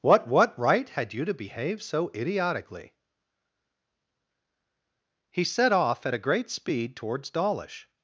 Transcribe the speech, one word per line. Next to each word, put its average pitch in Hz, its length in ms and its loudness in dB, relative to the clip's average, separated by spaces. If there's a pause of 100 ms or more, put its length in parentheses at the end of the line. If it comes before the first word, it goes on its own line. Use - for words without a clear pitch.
What 185 260 6
what 170 300 4
right 160 320 2
had - 240 -6
you 120 120 -4
to 175 80 -4
behave 135 500 -6
so 165 320 -2
idiotically?" 143 800 -4 (2250)
He 180 140 0
set 240 280 2
off 151 360 2
at 123 80 0
a 120 40 -2
great 165 320 -2
speed 123 460 -4
towards 123 340 -6
Dawlish. 165 600 -4 (140)